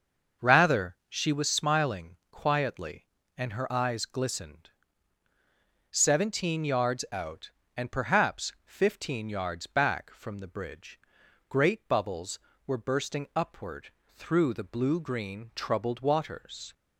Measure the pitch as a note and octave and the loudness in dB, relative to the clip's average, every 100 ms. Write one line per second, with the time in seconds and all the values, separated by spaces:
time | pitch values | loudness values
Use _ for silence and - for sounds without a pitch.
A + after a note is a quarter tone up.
0 | _ _ _ _ A#2+ C#3 E3+ A#2+ F2+ - | _ _ _ _ 8 8 8 4 0 -10
1 | _ - D#3+ D3 D3 - D3+ D#3 D3 F#2+ | _ -4 0 0 0 0 2 2 2 -2
2 | E2+ F2+ _ - D3+ D3 C3 - D#2+ D#2+ | -10 -20 _ -4 0 2 0 -4 -12 -12
3 | _ _ _ - B2+ G2+ C3 B2 B2 A2+ | _ _ _ -8 -6 -6 -2 0 0 -2
4 | - C3+ B2+ - D#2 D2 - _ _ _ | -6 -4 -4 -4 -10 -18 -20 _ _ _
5 | _ _ _ _ _ _ _ _ _ - | _ _ _ _ _ _ _ _ _ 0
6 | - D3 G#3+ - F3 D#3+ D3+ B2+ B2 B2 | 4 4 2 -2 -2 0 0 2 0 -2
7 | - G2 D#2+ D#2+ - _ _ - B2 C3 | -6 -6 -8 -10 -18 _ _ -8 -6 -4
8 | A2 G3 C#3 - - - _ - G3 - | 2 2 2 -2 -10 -12 _ 0 0 0
9 | - A#2+ G#2+ G2+ F2+ E2+ - C#3 C#3 E2+ | -8 -6 -4 -4 -4 -6 -2 2 2 0
10 | - - A#2 G2+ F#2+ G2+ E2 D#2+ - - | -8 -14 -12 -10 -10 -10 -10 -12 -18 -20
11 | _ _ _ _ _ C3+ D#3 A3 _ A#2 | _ _ _ _ _ 2 4 2 _ 0
12 | G2+ F2 F#2 - _ _ - B2+ A#2+ C3+ | 2 -6 -8 -12 _ _ -6 -4 0 -2
13 | - D3 C#3+ D#3+ E3+ - G2 C#2+ - _ | -2 -6 -4 -4 -4 -8 -10 -10 -16 _
14 | _ - - E3 D3+ A2 F#2+ A#2 C3 E3+ | _ -20 0 2 2 0 -6 0 2 0
15 | D3 B2 G2 G2+ A#2 - - A2 A#2 A#2+ | -2 -4 -4 -8 -12 -10 0 0 0 -2
16 | C3+ D#3 D#3 - - - - _ _ | 0 0 0 -12 -12 -16 -16 _ _